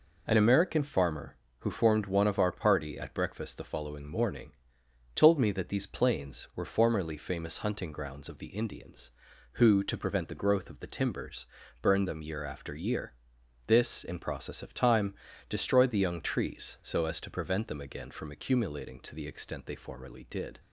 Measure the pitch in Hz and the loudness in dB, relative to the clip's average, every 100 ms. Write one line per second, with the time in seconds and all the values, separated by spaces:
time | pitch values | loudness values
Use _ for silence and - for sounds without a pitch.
0 | _ _ - 110 107 131 185 156 143 - | _ _ 2 4 6 6 4 0 0 2
1 | 87 76 73 _ _ _ 107 - 110 110 | 2 0 -10 _ _ _ -6 2 4 4
2 | 98 95 104 101 92 - 107 95 78 71 | 2 2 4 4 0 2 4 4 2 -8
3 | 76 - 90 - 78 - 76 80 76 73 | -6 -4 -4 -4 -10 -8 -6 -6 -4 -8
4 | 73 87 113 73 - _ _ _ _ _ | -6 -2 -2 -4 -12 _ _ _ _ _
5 | _ - 156 160 110 95 87 101 - - | _ 6 6 8 2 2 -2 -4 -4 0
6 | 127 98 143 - - - 87 - 117 113 | 2 2 -6 -12 -10 -8 -4 2 4 4
7 | 82 76 - 87 82 - 107 104 85 78 | 0 -6 -4 -4 -2 -2 -2 -2 -6 -6
8 | 71 71 69 76 - 101 113 - - - | -8 -8 -10 -10 -8 -6 -6 -6 -14 -16
9 | - _ - - - - 117 101 98 104 | -18 _ -20 -20 -20 4 6 6 4 -2
10 | 95 95 82 80 101 101 - - - - | 0 -2 -2 -2 2 0 -2 -14 -10 -2
11 | 131 - - - - - - _ - 98 | -2 -2 -10 -12 -14 -20 -20 _ 2 4
12 | 92 80 78 76 73 73 - 76 98 113 | 2 -4 -6 -6 -6 -8 -10 -6 -2 -2
13 | 107 _ _ _ _ _ - 113 120 - | -4 _ _ _ _ _ 4 4 4 -4
14 | - 87 - 71 - - - - 123 113 | -4 -6 -4 -6 -6 -8 -8 0 4 4
15 | 101 - - - - 107 - 127 127 104 | 2 -6 -20 -20 -6 -4 4 4 4 2
16 | 92 85 - - 95 - - - - 87 | 0 0 -4 -2 -2 -4 -8 -8 -4 -2
17 | 80 80 - - 78 95 110 76 71 65 | 0 -2 -6 -8 -2 -2 -2 -8 -8 -10
18 | 64 - 76 73 - 127 95 73 65 64 | -10 -10 -10 -10 0 0 0 -4 -8 -12
19 | - 78 73 - - 69 67 71 - 65 | -12 -8 -8 -6 -6 -6 -8 -10 -10 -12
20 | 65 60 - 101 71 60 _ | -12 -14 -10 -8 -8 -12 _